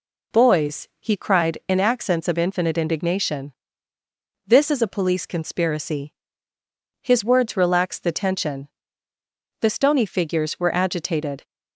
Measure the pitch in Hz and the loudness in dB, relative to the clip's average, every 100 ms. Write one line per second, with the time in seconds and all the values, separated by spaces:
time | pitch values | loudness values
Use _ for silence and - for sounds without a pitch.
0 | _ _ _ 220 247 175 147 - - _ | _ _ _ 4 4 4 0 -6 -16 _
1 | - 208 - 190 165 160 - 185 202 247 | -4 -4 2 2 2 -4 -2 0 0 -2
2 | - 170 170 165 175 190 165 160 160 156 | -2 -2 0 0 -2 0 -2 -2 -2 -2
3 | 170 190 - 143 139 _ _ _ _ _ | -2 -2 -4 -6 -8 _ _ _ _ _
4 | _ _ _ _ - 247 294 269 220 - | _ _ _ _ 4 4 4 -2 -2 0
5 | 185 180 - 170 160 - 165 151 - 147 | 0 -2 -2 -6 -6 -2 -2 -2 -4 -6
6 | 147 _ _ _ _ _ _ _ _ _ | -6 _ _ _ _ _ _ _ _ _
7 | - 247 208 254 240 - 180 180 185 - | 0 0 4 2 2 0 2 2 -2 -2
8 | 180 - 196 190 160 139 139 _ _ _ | -4 -2 -4 -2 -4 -6 -12 _ _ _
9 | _ _ _ _ _ _ 220 - 277 294 | _ _ _ _ _ _ -2 2 2 2
10 | 214 - 165 160 156 - 175 180 185 - | 0 -2 -2 -2 -2 -2 -2 0 -2 -4
11 | - 156 147 139 _ _ _ | -4 -4 -4 -8 _ _ _